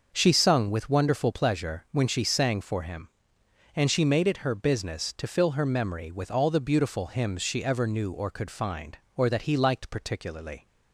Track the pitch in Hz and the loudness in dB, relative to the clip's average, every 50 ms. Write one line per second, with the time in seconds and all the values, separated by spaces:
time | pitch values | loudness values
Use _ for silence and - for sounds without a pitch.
0 | _ _ - - - 185 151 - - 190 165 131 107 101 104 110 - - 135 143 | _ _ -4 4 4 6 6 6 6 6 4 4 4 2 0 -2 0 2 2 2
1 | 143 147 143 - - 123 - - 147 123 101 87 90 80 80 82 _ _ - 143 | 4 2 2 2 0 -2 0 2 0 0 0 0 -4 -6 -6 -8 _ _ 0 0
2 | 135 123 - 131 107 - - - 139 123 110 98 - - 107 92 78 87 87 80 | 0 2 0 -2 0 0 2 2 2 2 0 -2 -4 -4 -4 -4 -4 -6 -10 -10
3 | 80 _ _ _ _ _ _ _ _ _ _ _ _ _ _ 156 147 135 - - | -12 _ _ _ _ _ _ _ _ _ _ _ _ _ _ 0 2 2 2 2
4 | 160 143 139 156 180 196 185 - - 139 117 101 - 143 139 110 95 87 80 78 | 4 4 4 4 2 2 0 0 -2 -4 -4 0 2 0 0 2 -2 -8 -8 -6
5 | - - - - - - - 175 180 165 135 147 151 135 127 127 117 98 85 82 | -8 -8 -6 -8 -10 -4 2 2 2 2 2 0 0 0 0 0 0 -2 -4 -6
6 | 82 80 85 95 92 - 104 127 139 160 156 160 127 131 147 151 147 - - 107 | -8 -10 -8 -8 -6 -2 0 2 2 2 2 0 2 2 2 2 2 2 0 -6
7 | 90 - - 127 120 101 92 90 - - - 123 - 131 131 120 120 110 107 110 | -6 -2 -2 -2 0 0 -2 -2 -4 -4 -4 -2 -2 -2 0 0 0 0 0 0
8 | 107 95 85 78 101 98 - - 113 - - - 113 101 87 78 78 - - - | -2 -2 -2 -4 -6 -6 -4 -6 -8 -8 -6 -4 -4 -4 -4 -6 -8 -12 -16 -20
9 | _ _ _ - 127 120 120 110 - 147 151 135 131 131 131 - - - - 113 | _ _ _ 0 0 2 2 0 0 0 2 4 4 2 2 0 -6 -8 -8 -8
10 | - - 113 - - 90 78 80 80 78 73 - _ _ _ _ _ _ | -6 -6 -8 -6 -6 -10 -10 -10 -10 -10 -12 -12 _ _ _ _ _ _